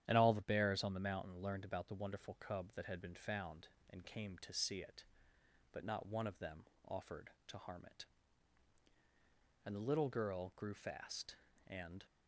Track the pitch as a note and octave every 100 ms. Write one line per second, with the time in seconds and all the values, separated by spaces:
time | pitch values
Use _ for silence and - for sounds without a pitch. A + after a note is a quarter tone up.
0 | - A2+ A#2 G#2+ G2+ G#2 G#2 G2 G2+ F#2+
1 | G2 F#2+ F#2+ F2+ G2 G2 F#2+ F#2 - G2
2 | G2+ G2 - F2+ - G2+ F2+ - F2+ F2+
3 | F2 F2 - G#2 F2 D#2 - - - F#2
4 | E2 A#2 G#2 F2+ - - - F#2+ - -
5 | - - - - - - - - G#2 G#2+
6 | G2 A2 A2 F#2+ E2 D#2+ - _ - F#2
7 | - D#2 - - - G2 - F2+ - -
8 | - _ _ _ _ - - - - -
9 | _ _ - - _ _ G#2+ G2+ A2 D3+
10 | C#3 A#2 G#2+ F#2 F#2 - G#2 G2+ - D2
11 | - - - - - - - F#2+ E2+ F#2
12 | - _